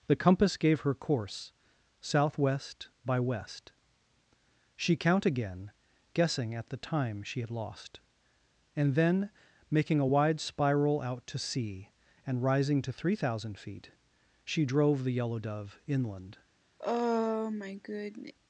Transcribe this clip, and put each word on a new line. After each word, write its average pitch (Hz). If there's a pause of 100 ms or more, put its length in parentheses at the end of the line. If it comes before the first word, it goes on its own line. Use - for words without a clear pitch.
The 147
compass 185
gave 156
her 143
course - (500)
southwest 143 (160)
by 127
west. 120 (1040)
She -
count 180
again, 104 (420)
guessing 127
at 113
the 131
time 120
she -
had 113
lost, 107 (760)
and 143
then, 180 (400)
making 156
a 135
wide 147
spiral 147
out 127
to 139
sea 104 (360)
and 127
rising 135
to 131
three 185
thousand 113
feet, 101 (540)
she 160
drove 143
the 127
Yellow 117
Dove 104
inland. 107 (2000)